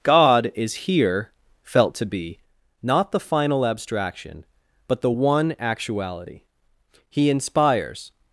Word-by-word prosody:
God 130 -7 +6
is 110 0 -3
here 110 - 0 0.3
felt - - +3
to 115 - -4
be 90 -5 -8 0.4
not 165 - +1
the 205 - 0
final 145 -6 0
abstraction, 110 -4 -6 0.4
but - - -2
the 125 - +2
one 145 +6 +1
actuality. 100 -6 -6 0.7
He 145 0 +2
inspires 140 0 0
120 Hz, 115 wpm, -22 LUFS, 110-145 Hz, 0.7 s, God